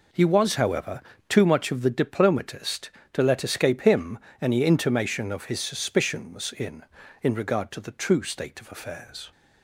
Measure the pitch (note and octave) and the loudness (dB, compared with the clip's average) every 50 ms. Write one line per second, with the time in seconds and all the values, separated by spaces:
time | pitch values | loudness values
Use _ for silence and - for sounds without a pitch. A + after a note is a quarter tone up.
0 | _ _ _ - F3 E3 F3 G3+ A3 A3 - - B2 G2 F2 D#2+ - - F#2+ - | _ _ _ 2 2 4 4 2 2 2 0 0 0 0 0 -2 -6 -8 -12 -12
1 | _ - - _ _ _ - G#3 G3+ F3 D#3 C#3 - - C#3+ B2+ B2 B2+ A#2+ - | _ -20 -20 _ _ _ 4 6 6 6 6 4 2 -4 -6 0 0 0 0 0
2 | D3 - - - F#3 G3 E3 A#2 - - - - - - - - - - _ - | -4 -4 2 4 4 4 4 2 -4 -8 -14 -10 -8 -8 -8 -8 -12 -18 _ -20
3 | _ _ - - C3 C3 B2+ - - C3 - - - C3+ B2+ - - A3 G3+ - | _ _ -2 0 2 2 2 0 -2 -6 -2 0 2 2 0 4 4 4 4 4
4 | - E2+ A2+ - _ - - _ - B2+ A#2 A#2+ C#3+ E3 E3 D3 - C#3 B2 A#2+ | 0 -8 -14 -14 _ -20 -12 _ -2 0 2 2 4 4 4 4 4 0 0 0
5 | A2 G#2+ - - A2 G2 G2+ F#2+ - - B2 - - - - - - - _ F#3 | 0 -2 -4 -6 -6 -6 -8 -8 -6 -8 -6 -6 -6 -8 -8 -8 -8 -2 _ 0
6 | - - - - D2+ D#2+ F2 E2 - - - - A#2 F2 D2 D#2 - _ _ - | 0 0 -6 -8 -12 -16 -14 -12 -12 -12 -8 -8 -10 -10 -10 -16 -20 _ _ -20
7 | - - - _ - C#3 A2 A2 G#2+ - A#2+ G#2+ F#2+ - - - - - - - | -20 -20 -18 _ -2 -2 -2 -2 -4 -2 -2 -4 -4 -6 -12 -14 -14 -14 -12 -10
8 | - - F#3+ C#3 - - - - - D2 _ - - - - - - G#2+ E2+ - | 0 0 0 0 0 -6 -10 -10 -12 -14 _ -20 -18 -18 -18 -16 -14 -14 -14 -14
9 | - - - - - - _ _ _ _ _ _ | -18 -18 -18 -18 -18 -18 _ _ _ _ _ _